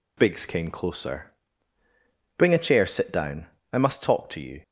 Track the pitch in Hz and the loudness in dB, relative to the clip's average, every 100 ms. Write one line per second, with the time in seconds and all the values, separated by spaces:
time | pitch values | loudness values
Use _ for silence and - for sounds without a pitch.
0 | _ _ 110 82 - 87 82 - 90 - | _ _ 2 4 -2 -2 -6 -6 -6 -4
1 | - 69 - _ _ _ _ _ _ _ | -6 -8 -12 _ _ _ _ _ _ _
2 | _ _ _ - 175 165 - 127 92 - | _ _ _ 0 2 4 4 4 4 0
3 | - 90 73 73 - _ _ 127 131 - | 0 -2 -4 -8 -12 _ _ 0 0 0
4 | - 123 - - 65 69 _ | 0 0 -2 -12 -12 -16 _